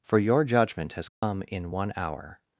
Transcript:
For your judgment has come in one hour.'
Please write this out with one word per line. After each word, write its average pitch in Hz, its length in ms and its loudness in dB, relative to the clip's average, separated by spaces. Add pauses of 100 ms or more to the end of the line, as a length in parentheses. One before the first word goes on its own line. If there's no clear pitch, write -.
For - 160 2
your 113 240 4
judgment 113 500 2
has 85 140 -6
come 101 440 -4
in 90 240 -6
one 98 260 -4
hour.' 76 420 -6 (220)